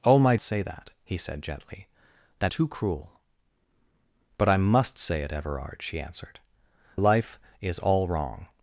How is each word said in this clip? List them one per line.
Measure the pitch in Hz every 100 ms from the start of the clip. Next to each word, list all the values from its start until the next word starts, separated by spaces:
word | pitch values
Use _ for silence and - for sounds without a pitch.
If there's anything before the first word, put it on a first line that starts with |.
"Oh, | 120 139
my | 131 117
say | - 104
that," | 92 - - _
he | _ 92
said | - 73
gently. | 76 73 - - - _ _ _ _ _
''That | 95
too | - 160
cruel."" | - 104 76 73 _ _ _ _ _ _ _ _ _ _ _ _ -
But | 98
I | 98
must | 98 120 127 -
say | - 80
it, | 73
Everard," | 76 73 69 71 -
she | - 80
answered." | 71 - - - _ _ _ _ _ -
Life | 104 110 - - - _
is | 92 85
all | 98 95 90
wrong. | 82 69 52 - _